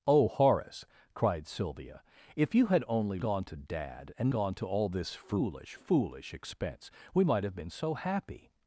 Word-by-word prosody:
"Oh, 145 Hz, +1 st, +8 dB
Horace," 135 Hz, -1 st, +3 dB, 0.3 s
cried -, -, 0 dB
Sylvia; -, -, -7 dB, 0.3 s
"if 150 Hz, +8 st, +2 dB
you 250 Hz, 0 st, +7 dB
had 180 Hz, -5 st, +4 dB
only 105 Hz, -5 st, 0 dB
gone 100 Hz, -1 st, -1 dB
to 80 Hz, -, -12 dB
dad, 70 Hz, 0 st, -9 dB
and 125 Hz, +3 st, +1 dB
gone 100 Hz, -7 st, 0 dB
to -, -, -6 dB
all 105 Hz, +1 st, 0 dB
this 90 Hz, -2 st, -4 dB
foolish, -, -, -4 dB
foolish -, -, -1 dB
expense, -, -, -8 dB, 0.2 s
we 190 Hz, +1 st, +6 dB
might 105 Hz, -, +3 dB
have 100 Hz, -2 st, -4 dB
been 85 Hz, -1 st, -9 dB
so 160 Hz, 0 st, -3 dB
happy!" 190 Hz, +4 st, -5 dB
110 Hz, 175 wpm, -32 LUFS, 95-155 Hz, 0.3 s, Oh